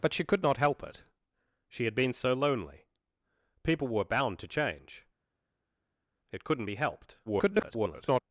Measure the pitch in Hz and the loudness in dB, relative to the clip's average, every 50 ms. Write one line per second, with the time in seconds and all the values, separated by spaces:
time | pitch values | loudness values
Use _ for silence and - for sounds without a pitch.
0 | - 156 - - 170 - 202 196 175 147 135 117 143 147 143 - - - - - | 0 0 0 -2 0 0 0 2 4 2 4 4 4 2 2 0 -8 -14 -14 -18
1 | - _ _ _ _ _ _ _ _ _ _ _ _ _ - - 120 113 107 127 | -20 _ _ _ _ _ _ _ _ _ _ _ _ _ -4 -2 -2 0 2 2
2 | 127 127 120 - - 127 127 131 143 143 139 117 85 71 69 - _ _ _ _ | 0 0 0 0 0 0 2 2 2 2 0 0 -4 -8 -14 -20 _ _ _ _
3 | _ _ _ _ _ _ _ _ _ _ _ _ _ - 165 156 143 123 113 104 | _ _ _ _ _ _ _ _ _ _ _ _ _ 0 0 0 0 0 0 0
4 | 95 - 113 127 139 117 92 - - 85 - 151 151 117 78 71 65 - - - | 0 2 2 2 2 0 -2 -4 -10 -6 -2 -2 0 -2 -2 -6 -14 -20 -20 -20
5 | _ _ _ _ _ _ _ _ _ _ _ _ _ _ _ _ _ _ _ _ | _ _ _ _ _ _ _ _ _ _ _ _ _ _ _ _ _ _ _ _
6 | _ _ _ _ _ _ - 95 - - 151 127 107 101 101 101 151 127 - - | _ _ _ _ _ _ -14 -12 -4 -4 -4 -4 -4 -6 -4 -2 -4 -4 -4 -6
7 | - - - _ _ 110 104 95 - 202 202 214 - - - 113 107 98 - - | -20 -20 -20 _ _ -2 0 2 2 2 2 0 -2 0 -4 -2 -2 -2 -4 -6
8 | - - 135 127 _ _ | 0 0 0 0 _ _